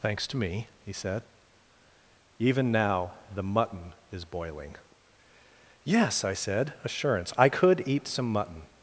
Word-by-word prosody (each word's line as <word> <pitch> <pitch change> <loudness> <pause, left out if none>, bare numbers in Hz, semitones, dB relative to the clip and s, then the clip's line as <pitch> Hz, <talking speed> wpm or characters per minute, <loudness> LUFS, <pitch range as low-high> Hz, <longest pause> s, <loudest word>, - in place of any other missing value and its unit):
"Thanks 105 -1 -1
to 140 - -6
me," 110 0 -3 0.2
he 100 - -11
said. 95 - -5 1.2
"Even 130 +1 +3
now 100 -5 +2 0.2
the 100 - -4
mutton 95 -3 -2 0.2
is 90 -3 -10
boiling." 85 -3 -10 1.1
"Yes," - - +3
I - - 0
said - - -1
assurance; 90 +1 -1
"I 130 +2 +9
could 185 +5 +5
eat 140 +2 0
some 125 -4 -2
mutton." 90 -7 -3
105 Hz, 135 wpm, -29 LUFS, 90-120 Hz, 1.2 s, I